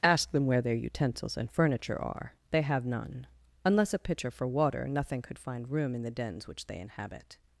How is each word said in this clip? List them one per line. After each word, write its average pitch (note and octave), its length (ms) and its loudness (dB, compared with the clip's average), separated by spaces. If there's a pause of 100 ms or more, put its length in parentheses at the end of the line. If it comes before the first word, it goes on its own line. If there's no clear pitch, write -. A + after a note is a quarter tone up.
"Ask E3+ 280 4
them C#3+ 160 4
where B2 160 4
their A#2+ 100 2
utensils A#2 640 -2
and A#2+ 140 -6
furniture - 500 2
are. - 320 -6 (160)
They D#3+ 140 2
have C#3 220 0
none, B2 420 -6 (360)
unless G3+ 300 4
a G3+ 60 0
pitcher C#3+ 320 -4
for - 160 -4
water; C3 400 2
nothing C#3 340 -2
could - 160 -12
find B2 320 -8
room C#3+ 240 0
in A#2+ 80 -4
the A#2 80 -4
dens A2+ 380 -6
which - 180 -12
they G2 140 -10
inhabit. - 580 -12 (220)